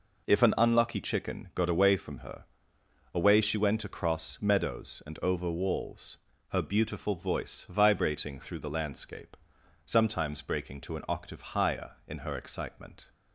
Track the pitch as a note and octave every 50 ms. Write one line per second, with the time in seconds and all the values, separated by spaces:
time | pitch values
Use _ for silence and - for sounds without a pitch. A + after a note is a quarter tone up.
0 | _ _ _ _ _ - G2+ - B2 A2 - - A#2 A#2 A#2 A#2 A#2 - - G2+
1 | - - - F#2+ - - A#1+ - F#2+ F#2 _ - F2 E2 E2+ E2+ G2 G2 G2+ F#2
2 | - - C#2+ A#1+ - - G1+ - - _ _ _ _ _ _ _ _ _ _ _
3 | _ _ - F2+ E2+ G2+ G#2 A2 G#2+ - - G#2 G2+ G2+ A2 A2 - - - -
4 | - E2+ D#2+ E2 - - - - G#2 G#2 G2+ F#2+ E2+ D2 A#1+ A#1 - - - -
5 | - D#2 D#2 - - F#2 F#2 E2+ F2+ F2 E2 F2 F#2+ F#2+ F2 C2+ A1 G1+ G1+ -
6 | - - - _ _ _ _ _ _ _ - F#2+ E2 D2+ G2+ G#2+ A2 - G#2+ F#2
7 | - G#2+ G2 E2+ F2 F#2+ E2+ C#2+ - - - - - - F2 G2+ G#2 G#2+ G#2 E2
8 | F#2 D#2 D2+ - - D#2 C#2 C#2 - - F2 D#2+ C#2+ D2 D2+ D#2+ D#2 D2 C2+ -
9 | - - - - - _ - _ - _ _ _ _ _ _ _ _ - - A#2
10 | A2 A2 - F2 D#2+ D2 D2 - - - D#2+ D2+ - - C#2 C#2 - - E2 D2+
11 | - - E2+ E2 - - E2+ D2+ - - - G2+ G2 E2 C#2+ - - - - _
12 | _ - D#2+ D2+ - D#2 C#2+ C2 - - - - D2+ - - - - - - -
13 | - _ _ _ _ _